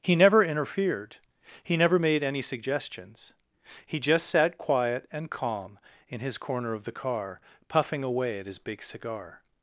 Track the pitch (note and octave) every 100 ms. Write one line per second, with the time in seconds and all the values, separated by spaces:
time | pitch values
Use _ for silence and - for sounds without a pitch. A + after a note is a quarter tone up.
0 | - E3+ F#3+ A3 F3 D3+ C#3 - G3 G#2+
1 | G#2+ - _ _ - - - E3 E3 F3+
2 | D#3+ D3+ C#3 C#3 B2+ A#2+ A#2+ C#3 - -
3 | F#2 A2 - _ _ _ - - _ D#3
4 | C#3 D#3+ - E3 E3 - - C3 A#2+ B2
5 | - D3+ D#3+ - B2 G#2+ F#2+ G#2 _ _
6 | _ B2 C3 A#2+ - B2+ A#2 A2 G#2+ -
7 | C3 A#2 G2 F#2 _ _ _ D#3+ D3 D3
8 | C3 B2 B2+ G2+ G2 F#2+ - G#2+ - A2+
9 | A#2+ A2 F2 E2+ _ _